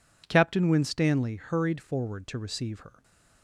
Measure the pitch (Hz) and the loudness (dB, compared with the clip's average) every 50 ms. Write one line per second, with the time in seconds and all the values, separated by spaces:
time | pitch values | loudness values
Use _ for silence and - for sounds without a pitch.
0 | _ _ _ _ - _ - 165 170 - - 190 180 165 160 151 143 - - - | _ _ _ _ -12 _ 4 4 4 4 2 2 4 4 4 4 2 0 0 0
1 | 160 156 147 139 123 113 110 101 - - 170 165 165 165 165 147 - _ 143 135 | 2 2 2 2 0 -2 -6 -8 -8 -4 -2 -2 0 -2 -4 -6 -6 _ -4 -4
2 | 123 110 104 98 92 - - 120 110 104 - - 131 110 107 - - - - _ | -4 -4 -8 -10 -10 -10 -10 -8 -8 -8 -8 -6 -6 -8 -8 -10 -14 -20 -20 _
3 | _ _ _ _ _ _ _ _ | _ _ _ _ _ _ _ _